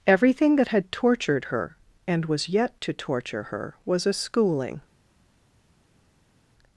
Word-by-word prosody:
Everything 260 +10 +6
that 255 -5 +3
had 195 -4 0
tortured 235 - +1
her - - -5 0.3
and 170 -3 0
was 155 0 -2
yet 220 +6 0
to 165 - -4
torture 125 -7 -5
her 105 0 -9
was 180 0 -1
a 200 - +3
schooling. 175 - -1
180 Hz, 125 wpm, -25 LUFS, 150-235 Hz, 0.3 s, Everything